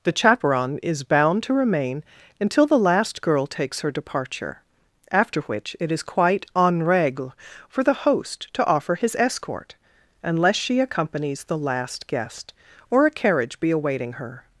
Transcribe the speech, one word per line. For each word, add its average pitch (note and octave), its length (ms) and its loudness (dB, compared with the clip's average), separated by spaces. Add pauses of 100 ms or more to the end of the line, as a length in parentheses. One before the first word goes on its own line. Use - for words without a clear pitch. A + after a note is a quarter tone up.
The E3+ 120 0
chaperon C#3+ 640 2
is D3+ 220 -4
bound D#3 400 4
to C4 100 -4
remain D#3 500 0 (360)
until B3 260 4
the D4 140 4
last G3 420 2
girl D3 240 2
takes - 360 -6
her D3+ 100 -2
departure, C3 720 -8 (480)
after F#3 300 0
which - 380 -8
it E3 120 -2
is D#3+ 100 -2
quite F#3 440 0 (100)
en F3+ 260 4
règle D3 520 0 (360)
for C4 140 -2
the C#4 180 2
host - 520 -2
to - 120 0
offer D#3+ 300 2
his A3+ 220 -2
escort, - 580 -4 (480)
unless E3+ 320 2
she B3+ 240 -2
accompanies D3+ 640 -4
the E3 140 -4
last B2+ 500 -6
guest, - 460 -6 (360)
or C4+ 160 4
a D4+ 60 2
carriage D#3+ 480 0
be E3 100 0
awaiting C#3 440 -2
her. B2 300 -12 (160)